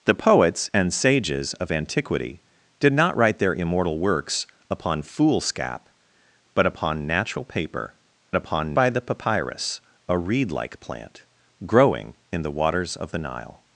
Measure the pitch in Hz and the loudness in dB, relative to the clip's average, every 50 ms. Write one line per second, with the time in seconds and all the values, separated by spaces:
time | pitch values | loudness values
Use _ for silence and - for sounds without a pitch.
0 | _ - 104 - - 220 220 147 90 85 - - - - - 104 92 90 - - | _ 2 2 4 6 6 8 8 6 6 4 0 -6 0 2 2 2 2 0 2
1 | - 131 139 135 101 80 69 69 69 - - - 90 - 80 78 78 - - 151 | 2 4 4 2 0 0 -4 -4 -4 -6 -6 -8 -4 -4 -2 -4 -4 -2 -4 -6
2 | 143 - 85 67 64 60 67 - _ _ _ _ _ _ _ _ - 143 139 143 | -2 -2 -4 -2 -2 -6 -10 -14 _ _ _ _ _ _ _ _ 2 4 4 4
3 | 165 180 - - 117 110 107 - 101 95 76 87 87 82 87 90 87 85 78 80 | 2 2 4 4 4 4 4 2 0 0 2 0 -2 0 0 0 0 0 0 0
4 | 87 101 90 73 - - - - - _ _ _ _ _ 98 - - 90 80 76 | 0 0 0 0 -2 -4 -6 -6 -6 _ _ _ _ _ -8 -4 -2 -2 -2 -2
5 | 73 - - - 151 156 127 87 - - - - 67 62 60 - _ _ _ _ | -4 -8 0 2 2 2 2 2 -2 -4 -6 -6 -6 -6 -8 -10 _ _ _ _
6 | _ _ _ _ _ _ _ _ _ _ _ 98 92 92 - - - 80 78 78 | _ _ _ _ _ _ _ _ _ _ _ 2 2 2 0 0 -2 -2 -2 -2
7 | 76 76 82 90 110 - - 135 127 - - 95 80 - - 60 55 53 _ _ | -2 0 0 0 0 -2 -6 -8 -10 -6 -4 -4 -4 -4 -6 -8 -8 -8 _ _
8 | _ _ _ _ _ _ - 90 78 - 85 78 78 78 73 131 127 127 117 120 | _ _ _ _ _ _ -2 -2 -2 0 -2 -2 -2 0 2 2 2 2 0 -2
9 | - - 120 - - 117 110 95 69 62 - - - - - - _ _ _ _ | -4 -4 -8 -4 -2 -2 -2 0 -2 -4 -6 -8 -8 -8 -10 -10 _ _ _ _
10 | _ - 90 90 85 92 113 135 135 95 73 60 58 - - - - - 67 58 | _ -2 -2 0 0 0 0 0 0 -2 -2 -6 -6 -6 -10 -14 -12 -10 -10 -10
11 | - - _ - _ _ _ _ _ _ _ _ 101 85 107 120 139 123 76 57 | -12 -16 _ -20 _ _ _ _ _ _ _ _ -6 0 2 4 4 4 2 -2
12 | 52 57 62 _ _ _ - 85 76 76 73 76 78 80 82 90 90 82 - - | -6 -12 -18 _ _ _ -6 -4 -4 -4 -2 0 0 2 2 0 -4 -4 -8 -10
13 | 85 82 - 85 78 67 64 60 55 - - - _ _ _ | -10 -6 -6 -6 -6 -6 -8 -10 -12 -14 -18 -20 _ _ _